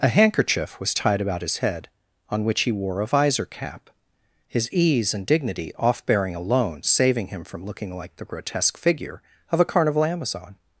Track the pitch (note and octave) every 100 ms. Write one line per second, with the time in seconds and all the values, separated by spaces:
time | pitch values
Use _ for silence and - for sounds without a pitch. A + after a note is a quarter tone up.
0 | C3 B2+ A3 - A2 - D#2+ - F#2+ -
1 | A2+ G2+ G2 F2 E2+ - A2+ E2+ - _
2 | _ _ _ G#2+ G#2+ A2 - G#2 F#2+ F#2
3 | G#2+ C#3+ D3 C3 G2 - C#2+ D#2+ _ _
4 | _ _ _ _ _ A#2+ A2+ F#3+ E3 C3
5 | G2+ G2+ F#2+ D#3 C3 F2+ D#2+ - A#2+ -
6 | - G#2+ F#2 F2 F2+ B2+ G2+ D2+ - -
7 | B2+ B2 G2 F#2+ E2+ F2 F#2+ - G2 F2+
8 | F2 - - E2 - F#2 F2+ - - -
9 | - D#2+ _ _ _ D#3+ F3 F3+ D#3 D3+
10 | D#3 F3 D3 - F2+ G2+ _ _